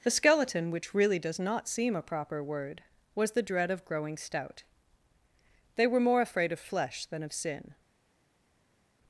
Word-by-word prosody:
The 240 - +3
skeleton 255 - +5
which 170 +3 -6
really 205 -2 +5
does 160 -1 -4
not 210 +5 -2
seem 235 0 0
a 165 - -3
proper 150 -1 -5
word 145 0 -7 0.3
was 215 +1 0
the 240 - +2
dread 180 -3 0
of 190 -1 -3
growing 155 -2 -4
stout. 155 - -7 1.1
They 230 +1 +6
were 250 +1 +3
more 245 0 +5
afraid 175 -7 +1
of 170 - -7
flesh 185 -3 -4
than 160 -3 -8
of 155 -1 -9
sin. - - -6
185 Hz, 165 wpm, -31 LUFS, 160-230 Hz, 1.1 s, They